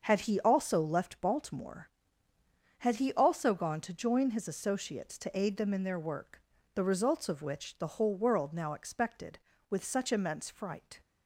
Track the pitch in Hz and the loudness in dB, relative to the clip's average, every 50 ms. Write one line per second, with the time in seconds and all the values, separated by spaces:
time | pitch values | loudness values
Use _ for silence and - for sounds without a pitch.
0 | - - 214 196 - - 208 185 - 220 254 302 - - - 165 156 156 160 175 | 4 4 2 2 2 0 -2 4 6 6 6 6 4 2 2 2 2 2 0 0
1 | 190 - - _ - 180 233 302 - - - 139 135 - - 180 170 _ _ _ | 0 -2 -8 _ 0 0 0 0 -4 -6 -10 -8 -8 -10 -12 -14 -16 _ _ _
2 | _ _ _ _ _ _ _ _ _ _ _ _ _ _ _ _ - 240 233 214 | _ _ _ _ _ _ _ _ _ _ _ _ _ _ _ _ 0 0 2 2
3 | 269 262 - - 262 330 330 - - 254 202 170 185 160 156 160 - - 175 - | 0 0 4 6 6 6 6 4 2 2 2 2 0 -2 -2 -4 -6 -10 -10 -4
4 | - 233 240 254 269 262 214 226 - - 147 - - 208 196 196 - - 151 113 | 0 2 2 4 2 2 0 -2 -4 -4 -8 -4 -2 -2 -2 -2 -4 -8 -8 -8
5 | - - - - - - - 190 202 214 196 202 214 202 202 190 190 190 185 175 | -8 -10 -14 -8 -8 -4 -2 0 0 0 0 0 0 0 0 0 0 -2 -4 -4
6 | 156 160 147 - - _ - - _ _ _ _ _ _ _ 202 185 190 190 180 | -4 -4 -6 -6 -8 _ -20 -20 _ _ _ _ _ _ _ 0 2 2 2 4
7 | 214 262 320 330 - - 165 139 151 143 143 - - - - _ 170 151 - - | 2 2 2 0 -2 -6 -4 -4 -4 -6 -6 -6 -10 -14 -8 _ -8 -8 0 0
8 | 220 214 202 180 220 247 233 180 139 143 160 170 165 151 151 - - - - - | 0 0 2 2 2 2 2 2 0 -2 -4 -4 -4 -4 -6 -8 -10 -12 -2 -2
9 | 233 226 - - - - - - _ _ _ _ _ _ 202 185 - - - 254 | -2 -2 -2 -10 -14 -14 -14 -18 _ _ _ _ _ _ -4 -4 -2 -2 -2 -2
10 | 254 - 247 208 190 165 156 156 - - - - 214 180 151 - _ _ - - | 0 0 0 0 0 -2 -4 -6 -8 -14 -12 -10 -8 -8 -8 -10 _ _ -20 -20
11 | _ _ _ _ _ | _ _ _ _ _